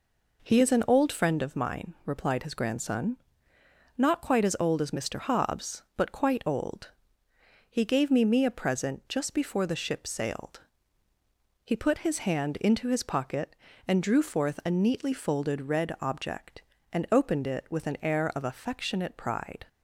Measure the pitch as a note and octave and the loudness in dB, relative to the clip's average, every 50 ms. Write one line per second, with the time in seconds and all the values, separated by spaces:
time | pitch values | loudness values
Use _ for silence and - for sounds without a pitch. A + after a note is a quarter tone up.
0 | _ _ _ _ _ _ _ _ - - A3+ A#3+ B3+ B3+ B3+ A#3 - - A#3+ C4+ | _ _ _ _ _ _ _ _ 0 4 6 6 6 6 4 2 6 6 6 6
1 | D4 D4 - - F3+ E3 D#3+ D3+ C3 C#3+ - D3 B2+ - - - - - - _ | 6 4 2 0 2 2 2 0 -2 -4 -2 -2 -2 -2 -4 -6 -10 -12 -16 _
2 | _ - - - - C#3+ C3 B2+ - D3+ - - B2+ A2+ A2+ B2 - - A2 A2 | _ -8 -8 -2 -2 -2 0 0 -2 -6 -4 -4 -2 -2 -2 -4 -4 -4 -4 -2
3 | D#3 G#3+ B3+ _ _ _ _ _ _ _ _ _ _ _ _ _ _ _ _ - | -2 -2 -4 _ _ _ _ _ _ _ _ _ _ _ _ _ _ _ _ 2
4 | B3+ D4 E4+ E4 - - C4+ A#3 G#3 G3 F3+ - E3+ E3 D#3+ D3+ D3+ D3 - D3+ | 2 2 2 0 0 2 2 4 4 2 0 0 2 2 2 2 0 -2 -2 -6
5 | C3+ - - - - - B3 G#3 - - - - - - - - _ _ _ - | -6 -6 -8 -6 -2 0 2 2 2 0 -2 -6 -8 -12 -12 -14 _ _ _ -2
6 | F#3 - - - - C4+ C4+ A#3 - - C#3+ A#2+ - - - - - - _ _ | -2 -2 0 -2 0 0 0 0 -2 -2 -2 -2 -4 -6 -8 -12 -18 -20 _ _
7 | _ _ _ _ _ _ _ _ _ _ _ _ _ _ _ A#3 A3+ G#3+ B3+ C4+ | _ _ _ _ _ _ _ _ _ _ _ _ _ _ _ -2 0 2 4 2
8 | D4 C#4 C4+ B3 A3+ G#3 A3+ B3+ C4+ C4 - - - C#3 C3 - - C#3 C3+ - | 4 4 4 4 6 6 4 4 2 2 -2 -2 -2 -2 0 0 -2 -4 -6 -6
9 | _ _ - C4 D4 - _ D4+ C#4 - - G3+ F#3+ E3 E3 - - - D3+ - | _ _ -6 -4 -4 -2 _ -4 -4 -2 -2 -2 0 0 -2 -4 -4 -6 -6 -6
10 | - - - - A2+ A2 - - - - - - _ _ _ _ _ _ _ _ | -6 -10 -6 -4 -4 -4 -4 -8 -12 -14 -20 -20 _ _ _ _ _ _ _ _
11 | _ _ _ _ _ _ _ _ _ _ _ _ _ - A3+ A3 - D4+ D4+ - | _ _ _ _ _ _ _ _ _ _ _ _ _ -6 -6 0 2 0 0 2
12 | - E4+ D4+ - - G#3 E3 D3+ C#3 C#3+ D3 - - G#3 A3+ - - B3 B3+ A#3+ | -2 -4 -4 -2 -2 -2 0 0 0 -2 -4 0 2 2 2 2 2 -2 -2 -2
13 | - - - C#3 C3 - - C#3 D#3 _ _ _ - - - - - - F#3+ F#3 | -2 -2 -4 -4 -2 -2 -4 -6 -6 _ _ _ -20 -20 -20 -12 -2 2 2 2
14 | E3+ G3 A#3 C#4+ D4+ - - D#3+ C#3+ C#3+ D3 - - E3+ F3 F3+ G3 A3+ C4 - | 4 4 4 2 2 2 0 0 0 0 -2 -2 -2 0 2 2 4 2 2 0
15 | - C#4 C4 - - - D3 C#3+ C#3+ D3+ C#3+ C#3 C3+ C3+ D3+ D#3 E3 E3 - _ | -2 -4 -4 -2 -2 -2 0 0 0 -2 -2 -4 -2 -2 0 0 0 -2 -6 _
16 | - C3+ C3+ - - - - - _ - _ - _ _ _ _ _ _ - E3+ | -4 -4 -4 -4 -6 -8 -8 -8 _ -18 _ -20 _ _ _ _ _ _ -4 -4
17 | E3 - - C4 C#4 - E3+ C#3+ C3+ C3+ C3 B2+ - _ E3 D#3+ - D#3 C#3 - | 0 4 2 2 4 2 -2 -2 -2 -4 -6 -6 -6 _ -8 -6 -4 -4 -6 -4
18 | - D#3+ D#3 D#3 D#3 D#3+ - C#3+ C#3 B2+ - - - A#3+ B3+ - - - - F#3+ | -2 -2 0 0 -2 -2 -4 -6 -6 -6 -8 -6 -8 -8 -8 -6 -6 -4 -4 -4
19 | F3+ - - - - B2 A2+ - - - - - - _ _ _ | -4 -4 -8 -8 -6 -4 -4 -4 -6 -10 -14 -16 -16 _ _ _